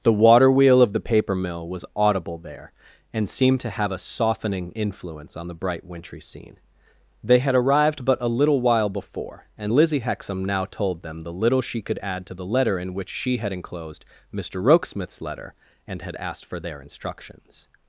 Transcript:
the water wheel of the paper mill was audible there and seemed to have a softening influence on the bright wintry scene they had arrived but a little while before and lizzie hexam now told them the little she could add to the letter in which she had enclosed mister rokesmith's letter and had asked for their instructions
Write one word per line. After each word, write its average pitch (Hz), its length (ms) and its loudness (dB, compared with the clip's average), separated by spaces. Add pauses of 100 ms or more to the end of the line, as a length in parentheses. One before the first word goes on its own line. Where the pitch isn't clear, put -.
the 117 100 4
water 117 380 8
wheel 131 300 6
of 107 120 4
the 104 60 0
paper 107 360 0
mill 87 320 -4
was 90 180 -8 (100)
audible 92 440 0
there 78 320 -14 (420)
and 110 160 -2
seemed 131 300 2
to 117 100 -6
have 104 220 -2
a 92 80 -4
softening 104 720 -2
influence 87 680 -6
on 85 100 -8
the 87 60 -8
bright 87 320 -6
wintry 85 360 -12
scene - 360 -12 (680)
they 120 140 6
had 131 160 2
arrived 139 500 2
but 123 160 2
a 123 80 -2
little 135 340 2
while 117 280 4
before - 560 -8 (140)
and 107 140 -2
lizzie 147 320 4
hexam 98 420 -4
now 95 200 -2
told 92 380 -2
them 82 180 -10
the 85 120 -10
little 120 280 2
she 117 200 -6
could 104 220 -6
add 92 240 -8
to - 80 -12
the 90 100 -10
letter 107 340 0
in 92 140 -6
which 92 160 -6
she 127 300 -4
had 101 140 -4
enclosed 85 520 -10 (260)
mister 95 300 -6
rokesmith's 107 640 0
letter 76 320 -8 (320)
and 92 140 -8
had 90 160 -10
asked 87 280 -10
for 90 140 -8
their 78 220 -10
instructions - 880 -14 (200)